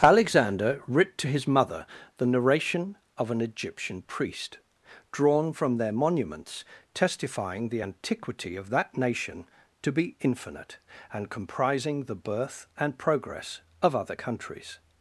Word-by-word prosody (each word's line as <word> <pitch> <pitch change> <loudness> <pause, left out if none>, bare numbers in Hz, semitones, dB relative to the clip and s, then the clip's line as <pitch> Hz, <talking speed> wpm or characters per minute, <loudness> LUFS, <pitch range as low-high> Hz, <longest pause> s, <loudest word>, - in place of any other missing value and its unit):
Alexander 125 - +7
writ 185 +9 +4
to - - 0
his 140 0 0
mother 135 -3 +3 0.3
the 125 - +1
narration 145 +10 +3 0.2
of 125 -2 0
an 120 -1 0
Egyptian 110 -4 -5
priest, - - -5 0.5
drawn 150 +2 +4
from 140 -6 +1
their 110 -2 0
monuments, 115 - -1 0.3
testifying 115 0 -1
the 115 -2 -2
antiquity 105 - -5
of 95 +1 -10
that - - +1
nation 125 -2 -1 0.4
to 150 - +1
be 165 +4 0
infinite, 130 -3 -3 0.3
and 105 -1 -6
comprising 135 - -1
the 110 - -6
birth 110 +8 -5
and 145 -2 -1
progress 155 -3 -2 0.2
of - - +6
other - - -2
countries. - - -8
130 Hz, 130 wpm, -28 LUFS, 110-150 Hz, 0.5 s, Alexander